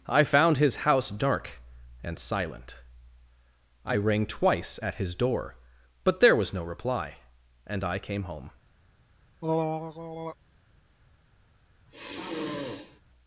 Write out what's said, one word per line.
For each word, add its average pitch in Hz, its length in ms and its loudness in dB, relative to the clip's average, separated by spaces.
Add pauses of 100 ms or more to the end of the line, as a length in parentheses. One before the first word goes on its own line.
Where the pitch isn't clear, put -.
I 139 160 6
found 147 340 6
his 135 200 4
house 135 340 2
dark 107 480 -2 (420)
and 82 160 -4
silent. 82 680 -4 (1000)
I 127 120 0
rang 104 280 4
twice 123 560 0
at 104 140 -4
his 90 180 -2
door, 120 440 -2 (460)
but - 180 2
there 226 140 8
was 104 180 0
no 90 100 -4
reply, 85 540 -4 (500)
and 98 160 -2
I 92 160 -2
came 101 240 -4
home. 76 280 -10 (4000)